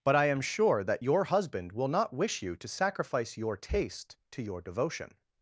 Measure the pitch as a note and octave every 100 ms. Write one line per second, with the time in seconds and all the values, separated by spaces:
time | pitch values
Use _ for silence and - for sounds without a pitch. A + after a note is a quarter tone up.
0 | - C#3+ D3 C#3 C3 - G#3+ A#2 F#2+ F#2
1 | B2 F3 F#3 F#3+ E3+ G2 F2+ G#2 C3+ E3+
2 | A3 B2+ G#3 - F#2 E2+ A2+ - F#3+ F#3+
3 | - C3 A2+ - A2 G2+ - G#3 C3 -
4 | - - _ - G#2+ F2+ F#2 F2+ D#3 -
5 | - - _ _